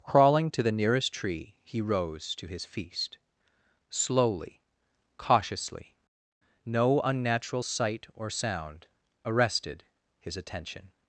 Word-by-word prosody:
Crawling 145 Hz, +3 st, +7 dB
to 130 Hz, -, 0 dB
the 115 Hz, -, +3 dB
nearest 110 Hz, +4 st, +2 dB
tree 95 Hz, +1 st, -6 dB
he 115 Hz, -, -4 dB
rose 90 Hz, -8 st, -2 dB
to -, -, -11 dB
his -, -, -8 dB
feast -, -, -5 dB, 0.7 s
slowly, 120 Hz, -8 st, +1 dB, 0.6 s
cautiously. -, -, +1 dB, 0.7 s
No 120 Hz, +5 st, +4 dB
unnatural 125 Hz, -1 st, 0 dB
sight 110 Hz, -1 st, -2 dB
or 110 Hz, -1 st, -7 dB
sound 85 Hz, -9 st, -4 dB, 0.4 s
arrested 115 Hz, 0 st, +1 dB, 0.4 s
his -, -, -8 dB
attention. 95 Hz, -1 st, -10 dB
115 Hz, 110 wpm, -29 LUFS, 105-125 Hz, 0.7 s, Crawling